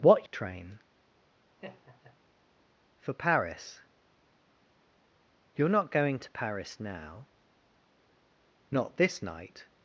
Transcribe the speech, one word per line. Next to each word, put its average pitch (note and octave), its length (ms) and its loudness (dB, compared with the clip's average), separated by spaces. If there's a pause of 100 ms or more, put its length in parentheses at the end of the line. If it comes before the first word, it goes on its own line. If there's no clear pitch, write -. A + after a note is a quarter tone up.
"What F#3 300 8
train?" F#2+ 480 -10 (2250)
"For - 160 -10
Paris." C3 680 -2 (1700)
"You're D3 120 2
not G3 220 2
going C#3+ 300 2
to - 100 -16
Paris G#2 480 -6
now F#2 480 -10 (1400)
not B2+ 260 -2
this - 280 2
night?" E2+ 460 -12 (160)